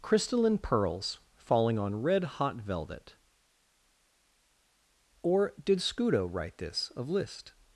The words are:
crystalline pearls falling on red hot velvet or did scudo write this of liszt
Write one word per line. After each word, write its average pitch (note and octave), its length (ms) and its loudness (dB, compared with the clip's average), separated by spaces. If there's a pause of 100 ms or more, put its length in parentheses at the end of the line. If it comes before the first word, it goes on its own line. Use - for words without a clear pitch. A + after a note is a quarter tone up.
crystalline A3 560 2
pearls G2 600 -2 (180)
falling A#2 400 2
on G2+ 240 -2
red F3+ 220 2
hot C#3 320 -2
velvet F2 600 -8 (2000)
or F#3+ 320 2 (100)
did G3 140 4
scudo F3+ 480 0
write E2+ 320 -6
this - 380 -6
of B2 120 -6
liszt - 460 -6 (220)